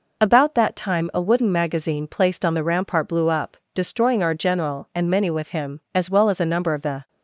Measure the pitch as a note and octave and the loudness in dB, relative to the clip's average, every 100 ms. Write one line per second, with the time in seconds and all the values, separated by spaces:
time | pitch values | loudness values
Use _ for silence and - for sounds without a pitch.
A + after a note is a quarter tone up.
0 | _ _ G3+ A#3+ D4+ B3 A3 - - F3 | _ _ 4 4 4 2 0 -2 -4 -2
1 | E3+ F3+ F3+ B3 A3+ F3 E3+ E3 D#3+ D3 | 0 -2 0 2 2 0 0 -2 -2 -4
2 | D3+ - F#3 F3+ F3 E3 D#3 E3+ G3 E3+ | -6 0 0 2 -2 0 0 -2 0 -2
3 | D3 E3 E3 D#3+ B2+ _ _ - F3+ - | 0 0 0 0 -4 _ _ -4 -4 0
4 | A#3+ A#3 E3+ D#3+ F#3 F3+ D3+ C#3 - F3 | 0 2 0 0 0 0 -2 -4 -6 -4
5 | F3 F#3+ F#3+ D#3 D#3 E3 C#3+ D3 _ F#3 | 0 0 0 -2 -4 -6 -6 -10 _ -4
6 | F3+ G3 G#3+ F#3 E3 E3+ E3+ D3+ D3 C#3 | 0 2 2 2 0 0 -2 -2 -4 -6
7 | - _ | -10 _